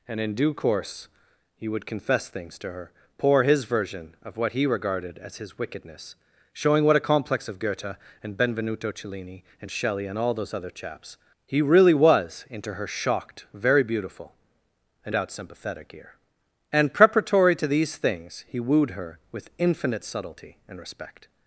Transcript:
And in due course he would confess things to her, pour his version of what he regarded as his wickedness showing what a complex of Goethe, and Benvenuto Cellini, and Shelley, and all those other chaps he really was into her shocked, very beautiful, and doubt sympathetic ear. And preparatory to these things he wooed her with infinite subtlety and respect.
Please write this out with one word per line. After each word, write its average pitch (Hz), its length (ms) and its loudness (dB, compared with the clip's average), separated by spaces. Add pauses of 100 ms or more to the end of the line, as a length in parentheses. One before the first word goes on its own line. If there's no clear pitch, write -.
And 110 120 -6
in 110 160 -4
due 147 180 0
course - 540 -2 (480)
he 113 120 -10
would 107 180 -4
confess 113 420 -2
things 85 300 -14
to 98 140 -8
her, 87 200 -12 (260)
pour 139 260 6
his 139 220 4
version 95 580 -4
of 107 140 -12
what 113 160 -2
he 135 120 0
regarded 92 540 -2
as 95 180 -14
his 104 220 -12
wickedness 90 560 -10 (380)
showing 151 300 4
what 151 140 6
a 147 100 0
complex 139 400 0
of 95 120 -12
Goethe, 101 360 -4 (260)
and 104 140 -10
Benvenuto 110 560 -2
Cellini, 92 540 -12 (160)
and 101 100 -12
Shelley, 101 340 -4
and 98 140 -6
all 120 140 0
those 107 200 -6
other 90 160 -8
chaps - 460 -14 (300)
he 143 160 -2
really 170 320 8
was 135 560 4
into 107 240 -10
her 101 140 -6
shocked, - 680 -4
very 127 300 4
beautiful, 104 500 -6 (720)
and 107 100 -4
doubt 104 220 -2
sympathetic 90 600 -12
ear. 78 200 -20 (600)
And 151 220 2
preparatory 202 640 6
to 160 100 -2
these 151 300 0
things 87 520 -4
he 123 100 -6
wooed 135 320 2
her 87 280 -10 (120)
with - 280 -10
infinite 160 460 0
subtlety 90 520 -10 (100)
and 92 120 -14
respect. - 500 -16 (180)